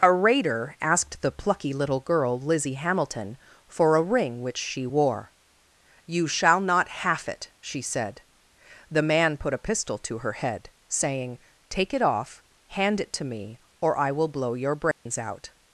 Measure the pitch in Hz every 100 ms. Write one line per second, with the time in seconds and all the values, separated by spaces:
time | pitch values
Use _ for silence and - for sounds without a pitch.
0 | 180 180 208 269 170 113 127 - 156 175
1 | - - 143 - 202 190 143 139 143 131
2 | - 170 123 123 139 165 147 131 170 185
3 | 147 120 101 120 - - _ - 160 156
4 | 170 247 147 120 123 - - - 127 143
5 | 143 104 104 _ _ _ _ _ _ _
6 | - 170 165 - 170 180 190 180 - -
7 | 185 160 - - - _ - 139 - 135
8 | 107 - _ _ _ _ - - - 156
9 | 156 156 165 147 151 131 - 220 - 107
10 | - 113 117 107 131 104 - _ _ -
11 | 151 135 127 123 _ _ _ - 190 269
12 | 196 110 123 - _ _ _ 202 196 208
13 | - - 143 113 101 113 _ _ 160 -
14 | 139 143 160 139 123 123 135 151 160 -
15 | 117 123 110 90 - _ _